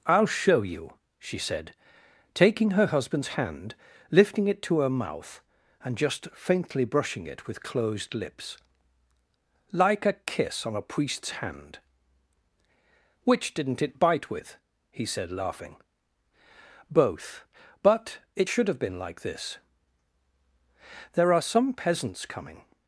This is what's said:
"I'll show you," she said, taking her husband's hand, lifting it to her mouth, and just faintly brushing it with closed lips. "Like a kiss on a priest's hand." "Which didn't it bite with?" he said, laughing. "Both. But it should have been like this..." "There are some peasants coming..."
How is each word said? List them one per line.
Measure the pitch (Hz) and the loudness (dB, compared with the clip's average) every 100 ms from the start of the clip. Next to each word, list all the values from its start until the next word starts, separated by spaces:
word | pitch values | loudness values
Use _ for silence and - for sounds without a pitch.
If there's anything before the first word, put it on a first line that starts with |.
"I'll | - 185 | 4 4
show | 220 - - 151 | 4 2 4 4
you," | 101 82 80 - _ _ | 2 -8 -12 -18 _ _
she | - 95 | -10 -8
said, | - 80 80 - _ - _ _ _ | -4 -6 -8 -20 _ -20 _ _ _
taking | - 196 214 220 | 4 6 6 2
her | 190 202 | 4 4
husband's | 147 127 151 - | 2 0 -4 -2
hand, | - 107 73 101 - - - _ | -4 -4 -6 -12 -14 -20 -20 _
lifting | 160 208 - 202 | 6 6 4 0
it | 202 | -2
to | - 160 | 0 0
her | 135 | 2
mouth, | 131 90 76 - - _ _ _ _ | 0 -4 -8 -14 -20 _ _ _ _
and | 127 110 | -8 -2
just | 143 - - | -2 -2 -12
faintly | - - 185 170 135 | -10 0 0 0 -2
brushing | 120 147 - 110 80 | 0 0 0 -8 -10
it | 67 - | -12 -10
with | 110 | -10
closed | - 127 110 107 - | -6 -2 -2 -4 -6
lips. | 117 92 - - - _ _ _ _ _ _ _ _ _ _ _ | -6 -8 -10 -16 -16 _ _ _ _ _ _ _ _ _ _ _
"Like | 175 185 208 | 2 2 4
a | 208 | 0
kiss | 196 - - - - | -2 -6 -2 -2 -4
on | 117 | -4
a | 107 | -6
priest's | - - 147 - - - | -4 -4 -2 -4 -8 -8
hand." | 101 71 73 76 _ _ _ _ _ _ _ _ _ _ _ _ _ _ | -8 -8 -18 -20 _ _ _ _ _ _ _ _ _ _ _ _ _ _
"Which | - 240 - | 2 2 2
didn't | - 135 123 | -4 -4 -2
it | 151 - | -4 2
bite | 170 165 - | 2 2 -4
with?" | 85 - - _ _ _ | -10 -12 -20 _ _ _
he | - | -8
said, | 104 - 87 | -6 -4 -6
laughing. | 92 92 - - - _ _ _ _ _ _ _ - - - _ | -4 -4 -6 -14 -16 _ _ _ _ _ _ _ -20 -20 -20 _
"Both. | 160 123 80 - - _ _ - _ | 4 4 0 -14 -18 _ _ -20 _
But | 196 220 - - _ | 4 4 -2 -18 _
it | - 185 | -4 0
should | - 208 | 0 0
have | 135 | -2
been | 101 92 | -4 -6
like | 90 85 | -10 -8
this..." | 104 - - - _ _ _ _ _ _ _ _ _ _ _ _ - - - | -10 -8 -12 -14 _ _ _ _ _ _ _ _ _ _ _ _ -20 -20 -4
"There | - 175 | 2 4
are | 170 | 4
some | - 226 269 | 4 2 2
peasants | 254 175 170 117 92 | 0 -2 -2 -4 -8
coming..." | - - - 80 _ _ | -12 -12 -12 -18 _ _